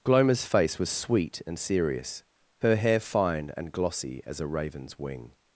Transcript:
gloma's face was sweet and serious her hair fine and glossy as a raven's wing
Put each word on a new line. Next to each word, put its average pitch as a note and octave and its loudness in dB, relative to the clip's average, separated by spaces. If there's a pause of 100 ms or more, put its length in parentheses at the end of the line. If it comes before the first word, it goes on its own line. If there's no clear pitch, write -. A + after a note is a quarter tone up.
gloma's C3 4
face F2 2
was F2 -2
sweet - 0
and E2 -8
serious D2+ -2 (380)
her A2+ 4
hair A2+ 2
fine E2 0
and D#2+ -8
glossy E2 -4
as D2+ -8
a D#2 -4
raven's D2 -6
wing C2 -10 (220)